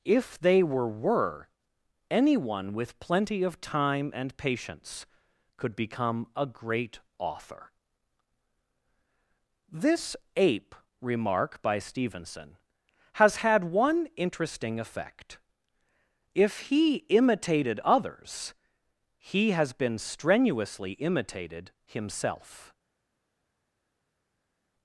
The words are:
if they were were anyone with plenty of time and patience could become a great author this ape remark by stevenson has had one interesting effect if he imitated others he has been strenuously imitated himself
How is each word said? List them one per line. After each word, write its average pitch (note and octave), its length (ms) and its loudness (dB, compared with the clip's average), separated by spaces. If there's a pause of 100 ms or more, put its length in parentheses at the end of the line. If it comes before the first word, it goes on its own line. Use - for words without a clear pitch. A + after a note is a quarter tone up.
if A#3 360 0
they F#3 240 6
were C3 240 0
were A2 600 -2 (600)
anyone C#3 640 2
with E2 260 -6
plenty G3 440 -2
of F3+ 180 -4
time C#3+ 540 -2
and C3 200 -8
patience - 720 -6 (520)
could A#2 180 -6
become A#2 600 -2
a C#3 120 -4
great A2+ 520 -6 (200)
author - 520 -10 (2000)
this C4+ 460 0 (200)
ape E3 380 2 (280)
remark A2+ 600 0
by G#2 160 0
stevenson F2+ 800 -8 (560)
has G#3 240 6
had A3 280 2
one C4+ 500 2
interesting D3 640 -4
effect - 600 -12 (920)
if - 380 0
he D4 360 2
imitated D#3+ 720 2
others - 760 -2 (640)
he G#3 320 0
has D#3 200 0
been A#2 280 -2
strenuously C3+ 960 0
imitated F#2+ 760 -6 (160)
himself - 880 -6 (2000)